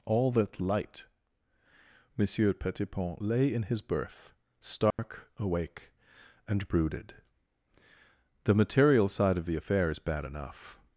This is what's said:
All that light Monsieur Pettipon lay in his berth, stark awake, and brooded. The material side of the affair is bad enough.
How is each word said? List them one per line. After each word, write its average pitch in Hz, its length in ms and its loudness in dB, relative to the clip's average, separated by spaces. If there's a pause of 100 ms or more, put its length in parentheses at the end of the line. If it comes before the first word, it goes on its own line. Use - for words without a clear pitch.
All 123 260 2
that 113 280 0
light 95 460 -2 (1120)
Monsieur 104 360 2
Pettipon 92 640 -4
lay 120 340 0
in 113 100 -2
his 107 180 -2
berth, - 520 -6 (260)
stark - 800 -2
awake, 87 540 -4 (560)
and 98 200 -2
brooded. 80 480 -2 (1300)
The 104 100 4
material 113 540 4
side 95 280 2
of 85 80 -4
the 82 120 -2
affair 90 340 0
is 76 100 -4
bad 76 240 -4
enough. - 560 -14 (160)